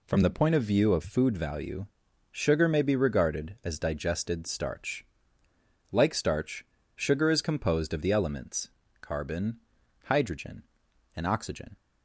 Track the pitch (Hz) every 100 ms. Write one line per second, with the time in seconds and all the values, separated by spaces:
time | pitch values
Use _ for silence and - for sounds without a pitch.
0 | _ 98 90 - 156 160 107 101 107 85
1 | - 123 131 95 76 73 71 76 104 _
2 | _ _ _ - - 151 165 151 139 135
3 | 131 101 82 76 80 98 90 78 80 78
4 | 85 78 - 85 82 - 71 - - -
5 | _ _ _ _ _ _ _ _ _ 101
6 | 156 - 90 78 - - - _ _ -
7 | - 139 156 156 - 151 - 82 80 80
8 | 90 107 82 69 57 - - _ _ _
9 | - 73 73 82 104 117 _ _ _ _
10 | - 139 113 73 - - _ _ _ _
11 | _ - 85 113 - - - - _ _